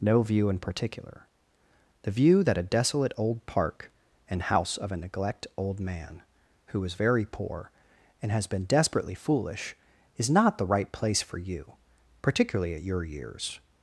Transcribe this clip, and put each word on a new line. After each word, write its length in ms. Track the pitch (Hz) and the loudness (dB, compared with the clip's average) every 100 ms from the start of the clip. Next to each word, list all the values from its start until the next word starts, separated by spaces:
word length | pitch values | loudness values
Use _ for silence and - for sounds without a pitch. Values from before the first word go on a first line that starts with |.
'No 200 | 104 117 | 6 4
view 260 | 107 107 104 | 4 2 2
in 80 | 92 | 0
particular; 680 | - 95 117 - - - - _ _ _ _ _ _ _ | -4 -4 -6 -6 -14 -18 -20 _ _ _ _ _ _ _
the 80 | - | -4
view 320 | 104 151 190 | 4 6 6
that 140 | 156 90 | 4 0
a 60 | |
desolate 500 | 90 113 123 147 131 - | 0 0 2 0 -2 0
old 280 | 110 117 | -2 -2
park, 460 | - - 82 - - _ _ _ _ | -2 0 0 -4 -20 _ _ _ _
and 140 | 90 | -6
house 340 | - 92 90 | 0 0 0
of 160 | - 101 | -6 -6
a 60 | 90 | -6
neglect 480 | 92 95 98 - - | -6 -4 -4 -6 -12
old 240 | - 98 98 | -6 -4 -4
man, 440 | 92 87 76 80 _ _ _ _ _ | -6 -6 -10 -16 _ _ _ _ _
who 160 | 104 | -4
is 120 | 92 | -4
very 320 | 87 110 123 | 0 2 2
poor, 460 | 104 - 101 85 92 _ _ _ _ _ | 0 -6 -8 -8 -12 _ _ _ _ _
and 80 | 110 | -2
has 160 | 110 101 | -2 0
been 160 | 95 | -4
desperately 520 | 95 143 160 - - | 2 4 4 -2 -4
foolish, 600 | 92 - 143 90 104 - - _ _ _ - | -6 0 0 0 -8 -12 -14 _ _ _ -4
is 140 | 117 | 2
not 260 | 170 226 - | 6 4 2
the 80 | |
right 260 | 92 101 98 | 2 2 0
place 280 | - 110 101 | -2 0 0
for 160 | - 90 | -2 -10
you, 360 | 92 85 - - _ _ _ _ | -8 -8 -10 -20 _ _ _ _
particularly 540 | - - 240 98 85 | 0 2 2 2 -2
at 80 | 78 | -4
your 200 | 92 92 | -4 -4
years. 560 | 80 73 58 50 - - _ _ | -4 -8 -10 -10 -12 -12 _ _